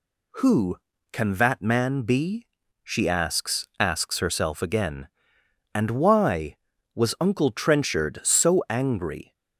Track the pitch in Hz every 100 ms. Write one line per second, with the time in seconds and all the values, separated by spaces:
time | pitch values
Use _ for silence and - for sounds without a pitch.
0 | _ _ _ - 269 180 92 - _ _
1 | _ - 107 95 120 131 107 120 127 139
2 | 113 127 165 226 _ _ _ _ - -
3 | 85 87 78 - - - - _ 98 82
4 | - - 90 - 82 76 90 110 92 69
5 | 69 _ _ _ _ _ _ 107 110 120
6 | 180 220 180 85 76 _ _ _ _ -
7 | 113 - 180 202 139 - - 147 135 80
8 | 76 - - - 165 185 - 117 135 110
9 | 85 71 - _ _